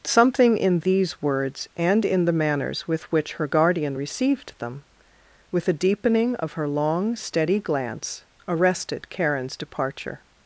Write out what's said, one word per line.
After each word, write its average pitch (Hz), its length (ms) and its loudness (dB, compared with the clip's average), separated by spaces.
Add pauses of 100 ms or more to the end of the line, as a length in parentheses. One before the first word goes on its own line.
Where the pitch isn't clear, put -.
Something 240 540 4
in 185 220 2
these 185 440 0
words 135 540 -2
and 190 300 2
in 180 200 2
the 170 60 2
manners 147 560 -2
with 160 240 -4
which 156 220 0
her 151 140 -4
guardian 156 500 2
received 254 640 -2
them, 120 240 -8 (680)
with 180 160 0
a 185 60 2
deepening 226 640 0
of - 180 -6
her 156 140 -4
long, 156 480 0
steady 175 440 -2
glance, 127 640 -4 (240)
arrested 180 600 0
Karen's 143 480 -4
departure. - 640 -6 (240)